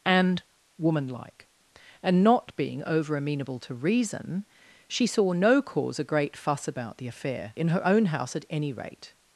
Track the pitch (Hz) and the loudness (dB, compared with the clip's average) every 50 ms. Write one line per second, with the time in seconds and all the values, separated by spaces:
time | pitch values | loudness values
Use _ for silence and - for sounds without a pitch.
0 | _ 185 185 185 185 185 180 175 - _ _ _ _ _ _ - 156 165 160 151 | _ 4 4 6 6 4 2 0 -4 _ _ _ _ _ _ -2 0 0 0 0
1 | 139 127 127 117 - - _ - - _ _ _ _ _ _ - - - - - | -2 -4 -8 -10 -12 -16 _ -20 -20 _ _ _ _ _ _ -20 -20 -20 -20 -4
2 | - 185 180 180 190 220 240 - - - _ - 143 131 123 135 - - 165 160 | 0 4 4 6 8 6 6 4 2 -6 _ -6 -4 -4 -4 -8 -4 -2 0 0
3 | 156 147 151 143 143 147 147 139 135 131 131 120 - - 135 117 131 170 226 247 | 0 0 -4 -2 -2 -4 -4 -4 -4 -6 -8 -10 -8 -12 -10 -4 -2 0 0 0
4 | 240 196 - - - - 160 190 208 _ _ _ - - - - _ _ - - | 0 -2 -6 -10 -8 -6 -6 -8 -8 _ _ _ -20 -20 -20 -20 _ _ -2 -2
5 | 254 - - - 202 185 175 175 190 220 262 285 269 - - 151 131 127 123 - | 0 0 2 2 2 2 2 4 4 6 4 4 2 0 -4 -2 -2 -2 -4 -6
6 | 143 - 151 151 147 143 - - - 156 143 139 - - 131 131 120 110 - - | -4 0 0 0 0 0 -6 -6 -2 -2 -2 -2 -4 -8 -8 -6 -10 -10 -10 -12
7 | 127 120 - - - 143 123 - 85 104 - - 165 165 160 190 - 180 196 226 | -12 -12 -12 -8 -8 -6 -6 -6 -8 -10 -6 -2 0 0 0 2 2 4 4 4
8 | 226 175 151 131 127 127 - 160 - _ 160 151 151 143 123 104 82 - - _ | 4 2 0 -2 -4 -4 -6 -10 -8 _ -6 -4 -4 -4 -6 -8 -10 -12 -14 _
9 | - - _ _ _ _ _ | -20 -20 _ _ _ _ _